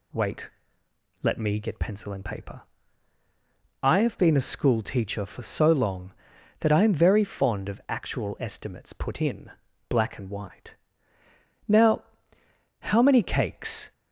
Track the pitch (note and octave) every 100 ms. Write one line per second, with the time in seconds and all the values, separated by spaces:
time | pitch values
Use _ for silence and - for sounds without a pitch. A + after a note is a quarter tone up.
0 | _ A2 G2+ - - _ _ _ _ _
1 | _ _ A#2+ - G#2+ G#2 G#2+ - - G#2
2 | G#2 G2 F#2+ - - C3+ _ _ _ _
3 | _ _ _ _ _ _ _ _ C3+ E3+
4 | A3+ - E3+ D3 - - C#3+ A2+ G#2 B2+
5 | G#2+ - G2 - - - D#3 D#3 G#2+ F#2
6 | F#2 _ _ - _ _ D3+ D3+ A3 D3+
7 | F3 G#3 G3+ - B2+ G#2 G2 G2 - A#2
8 | - B2+ G#2 - A2+ - G#2 F2+ - -
9 | - - D3+ F#2+ - - _ _ _ A#2
10 | A2 - F#2+ G2+ F#2+ - - - _ _
11 | _ _ _ _ _ _ - G#3 A3+ A3
12 | _ _ _ _ _ _ _ _ - A3
13 | B3+ C4 - - G2 - - - - _
14 | _